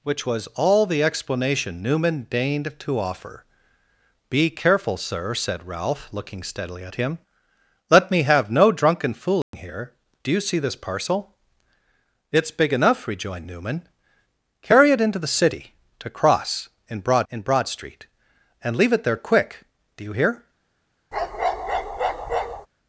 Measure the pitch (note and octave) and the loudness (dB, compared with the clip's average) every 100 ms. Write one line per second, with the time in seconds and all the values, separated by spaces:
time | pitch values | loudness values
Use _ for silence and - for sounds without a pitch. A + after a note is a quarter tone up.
0 | C#3+ C#3+ C3 A2+ G2+ - E3 G#3 G#3 D#3 | -4 -4 -2 -4 -4 0 4 4 4 2
1 | D#3 D3+ - B2+ C3 C#3 G2+ F2 G#2+ D#3 | 0 -2 -4 -2 0 -2 -4 -6 -2 0
2 | E3+ D#3 A2+ A#2+ C3 D3 D3 - - B2+ | 0 -2 -4 -2 -2 -4 -6 -10 -4 -2
3 | F#2 F#2 - - _ _ _ _ _ _ | -2 -6 -12 -18 _ _ _ _ _ _
4 | _ _ _ C3 E3 - E3 F#3+ - F#2 | _ _ _ 0 0 2 2 2 0 -6
5 | - F2+ F#2 A#2+ - F2 F2+ E2+ G2 D3 | -6 -6 -4 -4 -4 -6 -8 -6 -4 -6
6 | - G#2 - F#2+ - - F2+ F2+ F#2 - | -8 -12 -10 -12 -10 -10 -10 -10 -10 -4
7 | B2+ E3 _ _ _ _ _ _ _ E3+ | -4 -4 _ _ _ _ _ _ _ 6
8 | F#3+ F3+ C#3+ D3 G#2 A#2+ G#3 F3+ D3+ F3 | 6 0 4 4 4 4 4 6 2 2
9 | C3+ A#2 - F#3+ - - - F2 A#2+ _ | -4 -4 -2 -2 -4 -10 -12 -10 -12 _
10 | _ _ - F#3 - E3+ C#3 - - F#2+ | _ _ -2 -2 0 -2 -2 -6 -6 -6
11 | - F#3+ G3+ _ _ _ _ _ _ _ | -2 -4 -4 _ _ _ _ _ _ _
12 | _ _ _ D#3 D#3+ - D#3 B2+ F3+ B3 | _ _ _ 0 0 0 0 4 4 2
13 | - G2 G2+ F2+ E2 F2 F2 D#3+ _ _ | -4 -6 -6 -8 -10 -10 -6 -6 _ _
14 | _ _ _ _ _ _ - A#3 D4 B3+ | _ _ _ _ _ _ 4 6 8 4
15 | A3 F#3+ D#3 - D#3+ C#2+ - _ _ _ | 2 0 -4 2 2 2 -12 _ _ _
16 | - - D#3 A#2 - - - _ _ A2 | -14 2 4 4 0 -10 -10 _ _ -6
17 | F#2+ B2+ A2 A#2 G2 C3+ G#2+ - C#2 - | 2 2 2 -6 0 0 0 -8 -12 -18
18 | - _ _ _ _ _ B2 A#2+ A3+ A3+ | -20 _ _ _ _ _ -4 0 2 2
19 | C3 A2+ - A3 - - _ _ _ - | 0 -2 2 2 2 -10 _ _ _ -16
20 | G#2 G#2 F3 A#3+ _ _ _ _ _ _ | -8 -2 -2 -2 _ _ _ _ _ _
21 | _ - - - - - - - - - | _ -6 -6 -2 -4 -2 -6 -6 -6 -6
22 | - - - - - - - _ | -4 -4 -6 -6 -6 -12 -18 _